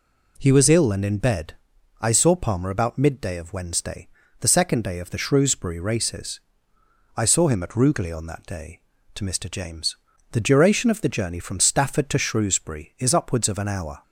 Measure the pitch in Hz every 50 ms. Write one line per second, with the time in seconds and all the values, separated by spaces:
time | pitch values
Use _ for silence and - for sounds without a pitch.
0 | _ _ _ _ _ _ _ - - 139 131 139 135 139 156 180 156 113 98 98
1 | 98 101 104 98 - 127 110 85 80 - - _ _ _ _ _ _ _ _ _
2 | - 113 117 - - 165 180 175 - - 101 85 90 95 98 110 117 120 _ -
3 | 135 147 135 - - 98 90 85 82 80 - 95 90 85 85 - - 82 82 -
4 | - - _ _ _ _ _ - - 117 - 175 180 - 160 120 98 104 90 87
5 | 87 - - 98 - - 143 139 139 135 - - - 90 85 85 85 104 117 113
6 | - - - - - - - - _ _ _ _ _ _ _ _ _ _ _ _
7 | _ _ _ - 117 - - 160 175 156 123 92 87 - - 120 127 147 147 -
8 | 95 82 82 80 80 82 80 - _ - 95 85 78 78 87 _ _ _ _ _
9 | _ _ - - 104 95 87 - - 85 - 101 92 85 82 80 - - - _
10 | _ _ _ _ _ _ - 117 98 - 139 135 160 196 208 - - 233 214 -
11 | - 135 - - 101 87 87 85 - - 156 - - - - 151 135 131 - -
12 | - - - 139 - - - 113 107 98 90 - _ - 78 76 78 _ _ _
13 | 127 127 165 165 - - - 120 107 - 98 101 101 104 101 95 82 76 71 -
14 | _ _